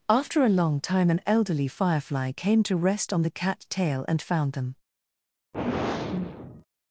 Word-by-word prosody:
After 275 Hz, +6 st, +3 dB
a 245 Hz, -, +5 dB
long 165 Hz, -7 st, +2 dB
time 185 Hz, +2 st, +2 dB
an 170 Hz, +2 st, +2 dB
elderly 195 Hz, -10 st, +2 dB
Firefly 140 Hz, -5 st, -1 dB
came 215 Hz, +8 st, +3 dB
to 200 Hz, -2 st, 0 dB
rest 190 Hz, +4 st, 0 dB
on 170 Hz, -, +2 dB
the 165 Hz, 0 st, 0 dB
cat 190 Hz, +4 st, -3 dB
tail 150 Hz, -8 st, -1 dB
and 160 Hz, -2 st, 0 dB
found 150 Hz, -4 st, -1 dB
them. 130 Hz, -2 st, -5 dB
175 Hz, 150 wpm, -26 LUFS, 145-195 Hz, -, a